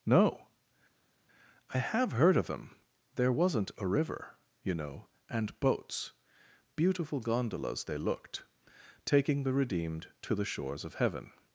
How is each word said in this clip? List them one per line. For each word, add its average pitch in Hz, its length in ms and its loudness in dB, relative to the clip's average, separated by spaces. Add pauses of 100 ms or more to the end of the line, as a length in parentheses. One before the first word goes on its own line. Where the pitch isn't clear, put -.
"No. 165 420 4 (1200)
I - 80 -2
have 220 360 0
heard 151 240 6
of 98 120 2
them." 60 300 -8 (400)
"There 127 160 2
wasn't 139 460 0
a 95 100 -2
river, 139 480 -2 (260)
you 92 120 -2
know, 76 340 -6 (200)
and 110 320 -4
boats, - 520 -2 (640)
beautiful 160 440 0
gondolas 110 640 -2
they 76 160 -4
looked, - 460 -4 (640)
taking 143 380 2
the 131 100 0
redeemed 85 540 -2 (140)
to - 120 -2
the 98 100 0
shores 71 400 -6
of 82 120 -10
Heaven. 87 360 -4 (220)